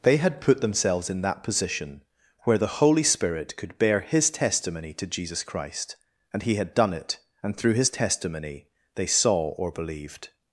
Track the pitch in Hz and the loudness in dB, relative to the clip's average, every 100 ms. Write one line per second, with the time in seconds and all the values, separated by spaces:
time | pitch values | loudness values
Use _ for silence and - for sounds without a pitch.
0 | 127 147 180 147 - 131 110 104 101 90 | 6 4 2 2 2 4 2 0 0 0
1 | 87 92 95 - - 101 92 - 73 71 | -2 -2 -2 -2 -2 -2 -2 -4 -8 -12
2 | _ _ _ _ - 107 104 - 147 156 | _ _ _ _ 2 2 2 4 6 6
3 | 151 - 90 80 76 - 90 - 110 104 | 4 2 0 -2 -8 -10 -12 2 2 2
4 | - 160 151 - 123 - - 80 80 78 | 2 2 2 0 0 0 -4 -6 -8 -8
5 | 95 - 85 85 - 90 73 - - - | -6 -6 -6 -8 -6 -8 -6 -8 -10 -12
6 | _ _ _ 104 120 104 90 - 107 82 | _ _ _ -6 -2 0 0 2 2 0
7 | - - _ _ 101 - 117 113 127 - | -6 -10 _ _ -6 0 2 2 0 0
8 | 113 - 90 80 76 71 _ _ _ - | -2 -2 -4 -6 -8 -10 _ _ _ -6
9 | 92 - 120 92 78 - 87 - 82 78 | 0 2 4 2 0 -4 -6 -4 -8 -8
10 | 73 - - _ _ | -12 -14 -20 _ _